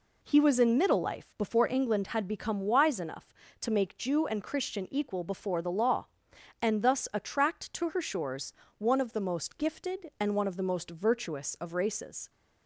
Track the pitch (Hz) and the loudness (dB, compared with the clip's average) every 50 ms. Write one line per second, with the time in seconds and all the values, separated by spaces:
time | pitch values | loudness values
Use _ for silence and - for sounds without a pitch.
0 | _ _ _ _ _ - - 294 294 294 254 240 240 233 233 254 359 370 262 185 | _ _ _ _ _ 4 4 6 6 6 6 6 4 4 6 4 4 4 4 2
1 | - - - - - _ _ - 208 - - 226 233 - 254 262 269 233 220 202 | 2 -2 -4 -6 -12 _ _ -6 -6 0 2 2 2 4 2 0 2 2 0 0
2 | 196 - - 226 202 175 214 - - 226 214 202 190 202 226 262 302 320 254 196 | 0 -2 -4 -4 -2 -2 -6 -4 -2 -4 -2 -2 0 2 4 4 4 2 0 -2
3 | 170 156 - - - _ _ _ - - - _ - 240 220 208 196 185 - - | -6 -8 -8 -12 -16 _ _ _ -20 -20 -16 _ -4 0 2 2 0 0 -4 -8
4 | - 240 285 302 320 - 220 208 - - - 277 - - - 202 185 - - 277 | -2 0 0 0 2 0 -2 -4 -4 -4 -4 -4 -4 -4 -6 -6 -6 -2 -2 -4
5 | 285 - 196 180 170 170 196 - - 208 180 170 170 175 175 202 226 262 220 98 | -2 -2 -4 -4 -4 -4 -6 -4 -2 -2 -2 0 0 -2 0 2 2 2 2 0
6 | - _ _ _ _ _ - - - - - _ - 226 220 214 196 247 269 262 | -2 _ _ _ _ _ -20 -20 -20 -20 -8 _ 0 0 2 4 4 2 2 2
7 | - - - 208 - - - 277 277 311 - _ - - - - 339 330 - 370 | -4 -6 -6 -6 -6 -4 0 2 2 2 0 _ -14 -14 -6 -4 -4 -2 -2 -4
8 | - - - 180 151 135 127 135 - - _ _ - _ _ _ 208 226 254 269 | -4 -2 -4 -4 -4 -4 -4 -6 -8 -12 _ _ -20 _ _ _ 2 2 2 2
9 | 262 226 - 214 196 185 175 165 - - - - 294 311 - - - 359 370 381 | 2 -2 -2 -2 -2 0 -2 -2 -4 -8 -6 -2 -4 -4 -4 -4 -8 -6 -6 -6
10 | - 302 _ _ 208 208 208 202 202 196 180 180 185 185 180 175 - - 170 160 | -10 -16 _ _ -2 0 0 0 0 -2 -2 -2 -2 0 -2 -2 -4 -8 -10 0
11 | 190 220 233 233 - - 156 139 143 - - _ 175 165 165 175 190 214 - - | 2 2 2 2 -2 -6 -6 -6 -6 -8 -8 _ -10 -4 -2 0 0 0 -2 -6
12 | - - - - - - _ _ _ _ _ _ _ | -10 -12 -12 -14 -14 -14 _ _ _ _ _ _ _